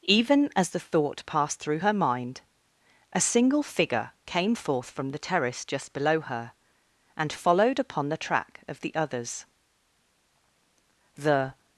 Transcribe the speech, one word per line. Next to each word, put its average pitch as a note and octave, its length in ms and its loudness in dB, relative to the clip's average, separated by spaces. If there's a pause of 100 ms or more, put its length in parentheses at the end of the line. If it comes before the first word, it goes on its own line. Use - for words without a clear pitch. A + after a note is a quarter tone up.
Even A#3+ 520 4
as F#3 160 2
the F3+ 80 -4
thought - 460 0
passed D3 340 -2
through D3+ 200 -2
her G3+ 160 0
mind, B2+ 480 -2 (720)
a F#3 100 0
single C4 420 4
figure A#2 500 -2 (120)
came F#3+ 300 0
forth B2+ 340 -4
from C3+ 200 -6
the C#3 100 -8
terrace C3+ 460 -2
just - 280 -8
below D3+ 280 2
her, A#2 320 -8 (640)
and D#3 160 -2
followed G#3 460 4
upon D3 300 -2
the D#3 80 -2
track - 500 -4
of - 140 -12
the D#3 140 -8
others. C3 500 -4 (1700)
The C#3+ 400 2 (240)